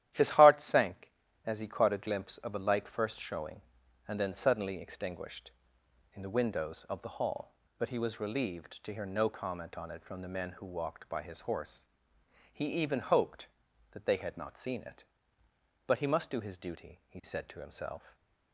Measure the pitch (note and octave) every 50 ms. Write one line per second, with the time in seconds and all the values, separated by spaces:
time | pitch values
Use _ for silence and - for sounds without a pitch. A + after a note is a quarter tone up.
0 | _ _ _ - C#3+ - - - D3+ D3 D3 - - - - C#3 A2 F2+ F#2+ -
1 | - _ _ _ _ _ _ _ _ A2+ A2 G#2+ A2 G#2 - - A#2 G2+ G2+ G2
2 | - G#2+ G#2 G2 G2 - - - - A#2 G2+ G2+ F#2+ G#2 G2+ G#2 - - - -
3 | A2+ G#2+ - - - - - E2 D#2 D#2 E2 - - _ _ _ _ _ _ _
4 | _ - G#2+ G2+ G2+ F#2+ F#2 - - C3+ A#2+ G#2+ G2+ G2 F#2+ E2+ F2 - - -
5 | - F#2 F2 E2+ D#2+ D#2+ - - _ - _ _ _ _ _ _ _ _ _ _
6 | _ _ _ G2+ F#2+ G2 G2 B2 A#2+ A2+ F#2 E2+ D#2 D#2 E2 - - - G2 F#2
7 | - A2+ - - B2+ G#2 - - - - _ _ _ _ _ _ A#2+ - B2 A#2+
8 | A2+ A2+ G#2+ - G#2+ G#2 A2+ C#3 C3 G2 F2 E2+ D#2+ - - - - - G2+ A2
9 | G#2 F#2+ F#2+ G#2 A2 G#2+ - - - F#2+ F2+ F2 E2 E2 - F2 E2 E2 D#2+ E2+
10 | - - G2 F#2 F#2 F2+ F#2 F#2 F#2 F2+ F2+ - G2+ F#2 F2 F2 E2 D#2+ - -
11 | - _ E2 D#2 D#2 E2+ E2+ - - - A2+ D#2+ D2+ - - - - _ _ _
12 | _ _ _ _ _ _ _ - - - _ - D3 D3+ - E3+ D#3+ C#3+ D3 B2
13 | G#2+ - - C3+ F2+ - - - - - _ _ _ _ _ _ _ _ - -
14 | - - G2+ F#2 G2 F2 D#2+ E2+ D2+ C#2 - - - B2+ C3 G#2 - - - -
15 | - _ _ _ _ _ _ _ _ _ _ _ _ _ _ _ _ - B2 -
16 | D3 C#3 D3 E3 - - - A#2+ G#2 G#2 F#2 - - F2+ E2+ - - D#2+ E2+ -
17 | _ _ - F2+ - - - E2+ - - - F2 D2 C#2+ - - D#2 D2 - -
18 | - - - _ _ _ _ _ _ _